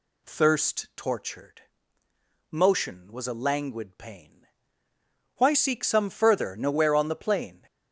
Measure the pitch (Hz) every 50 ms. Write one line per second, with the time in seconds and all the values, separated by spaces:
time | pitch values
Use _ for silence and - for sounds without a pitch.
0 | _ _ _ _ _ - - - 156 156 156 143 - - - - - _ _ -
1 | - 139 123 107 - - - - 101 95 _ - _ _ _ _ _ _ _ _
2 | _ _ _ _ _ _ _ _ _ _ - 151 180 196 120 - - 135 95 90
3 | 90 98 113 123 120 123 117 113 123 139 143 147 147 139 110 113 107 95 90 -
4 | - 113 104 90 78 76 _ 90 117 _ _ _ _ _ _ _ _ _ _ _
5 | _ _ _ _ _ _ _ _ 247 285 302 - - 269 254 - - - - 214
6 | 208 196 - - 220 226 214 - 117 95 92 104 127 143 143 151 156 156 147 151
7 | 151 156 160 - - 220 208 175 123 92 87 90 _ _ _ _ _ _